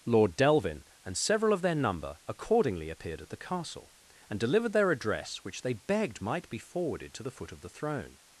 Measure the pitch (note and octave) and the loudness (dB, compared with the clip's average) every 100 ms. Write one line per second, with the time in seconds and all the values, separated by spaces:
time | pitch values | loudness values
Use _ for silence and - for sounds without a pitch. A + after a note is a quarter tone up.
0 | - A2+ G#2 E2 C#3 D3+ G2 D2 - - | 6 6 6 6 6 6 2 -6 -14 -14
1 | F#2 F#2 - G#3+ A3 G3 F3 D#3 B2 F2 | -6 -4 0 2 2 2 2 2 0 0
2 | C#2+ D2 - - - A#3 D#3 F2 D#2 D#2+ | -6 -10 -12 -10 2 4 4 0 -6 -8
3 | F2 D#2 D#2 - - F3+ D#3+ E3+ - - | -8 -8 -10 -12 -6 -6 -6 -12 -16 -20
4 | - - - - A#3 G3+ A#3 G#3+ G3 C#3+ | -20 -20 -10 -2 2 2 2 2 4 2
5 | G#2+ E2 - - G2+ - B2+ A#2 - G#3 | 0 -2 -4 -12 -12 -6 -4 -4 -2 0
6 | F#3+ G#2 - C3 - A2+ - F3 E3 E2+ | -2 -4 -4 -4 -6 -12 -6 -4 -4 -4
7 | D2 - B2+ - E2 D2+ - - D3+ C#3+ | -10 -10 -10 -10 -14 -12 -16 -8 -6 -4
8 | C2+ C2 - - | -8 -16 -20 -20